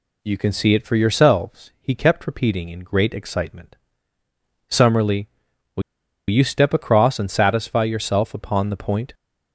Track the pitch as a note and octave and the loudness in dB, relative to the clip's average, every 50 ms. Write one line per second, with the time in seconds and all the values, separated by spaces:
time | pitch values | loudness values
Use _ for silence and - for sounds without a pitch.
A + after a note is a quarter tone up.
0 | _ _ _ _ _ G#2+ G2+ - - G#2+ F#2+ - - G#2+ G#2 A2 - - B2 A2 | _ _ _ _ _ -6 -4 -2 -2 -4 -2 0 2 2 2 2 0 -2 0 2
1 | A2 A2+ - - D3+ D3 A2+ F2 F2 - _ - - - _ _ _ - B2 - | 2 0 2 4 4 4 4 2 -2 -10 _ -20 -20 -20 _ _ _ -8 -6 0
2 | - D#3+ E3+ - - - - - C3 A2+ G2 F2+ E2+ E2+ E2+ F2+ F2+ - - F#2+ | 0 0 0 0 -6 -10 -6 -2 -2 -2 -2 -2 -8 -10 -12 -14 -12 -2 0 0
3 | G2 - - A2 - - - G2 E2+ D#2 - F2 - _ - _ _ _ _ _ | 0 0 -2 -8 -12 -6 -6 -6 -6 -6 -10 -20 -20 _ -20 _ _ _ _ _
4 | _ _ _ _ _ _ _ _ _ _ _ _ _ _ - - B2+ A#2 A2+ A2+ | _ _ _ _ _ _ _ _ _ _ _ _ _ _ 2 4 4 6 6 2
5 | G#2+ G#2 G2+ G2+ G2+ _ _ _ _ _ _ _ _ _ _ - G2 _ _ _ | 2 0 0 -2 -4 _ _ _ _ _ _ _ _ _ _ -8 -8 _ _ _
6 | _ _ _ _ _ - G2+ A#2+ C3+ - - - C#3 D3 - D3 - - A#2 G#2+ | _ _ _ _ _ 0 2 2 2 0 2 0 0 2 0 -4 0 2 4 4
7 | A2 C3 - - G2+ F#2+ - - G#2 G2 - A2+ - - - A#2 A2+ A2+ A2 A2 | 4 2 0 -2 -6 -4 0 0 2 2 2 -2 -6 -2 -2 -2 -2 -2 -4 -6
8 | - - G2+ G2 A2+ - - A2 - - G#2 G2 G2+ G2+ G2+ - - - G2+ G#2 | -4 -2 0 0 0 -2 -6 -14 -8 -4 -2 -2 -2 -2 -6 -6 -4 -4 -4 -4
9 | B2 - - _ _ _ _ _ _ _ | -4 -8 -14 _ _ _ _ _ _ _